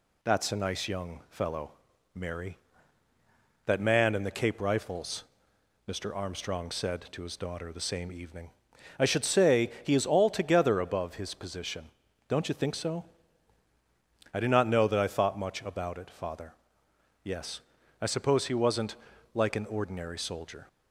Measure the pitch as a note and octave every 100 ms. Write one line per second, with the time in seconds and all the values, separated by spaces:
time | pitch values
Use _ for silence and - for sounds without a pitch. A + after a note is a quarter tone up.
0 | _ _ A2+ A2 - G#2 F#2+ F#2 - F#2
1 | F2 D#2+ - - F2 D#2+ D2+ _ _ _
2 | _ F2+ F2+ E2+ F#2 F2+ _ _ _ _
3 | _ _ _ _ _ _ - G2 G#2+ A2+
4 | A2+ G#2 G2 - A2+ - G2 A2 - F2
5 | - - - _ _ _ _ _ - F#2+
6 | G2+ F2+ G2 F2 - F#2 E2+ - F#2+ F2
7 | - - F2 - F2+ F2 E2+ E2 - F#2
8 | F2 F2 E2+ F2 E2+ _ _ _ - -
9 | C3+ D3+ - - F3 A#2+ A#2 - - C#3
10 | C3 D#3+ G#3+ - D3+ E3+ D3+ G2 F2 G2
11 | F2 - F#2+ - F2+ F2+ E2+ E2+ D#2+ _
12 | _ _ _ C#3 E3+ - C#3+ - D#3+ E3
13 | - _ _ _ _ _ _ _ _ _
14 | _ _ - G2+ A#2+ B2+ A#2 A2+ G#2+ G#2
15 | G2+ - G2 G2+ F#2+ - G#2+ F#2+ F2+ F2
16 | F2 - E2+ D#2+ E2 _ _ _ _ _
17 | _ _ G2 F2 - - _ _ _ _
18 | A2 B2+ C3+ C3+ - B2 A#2 A2+ A2 -
19 | - - _ A2+ G#2+ G#2+ G#2+ A2 G2 F#2
20 | E2+ E2+ - E2+ E2 C#2+ - _ _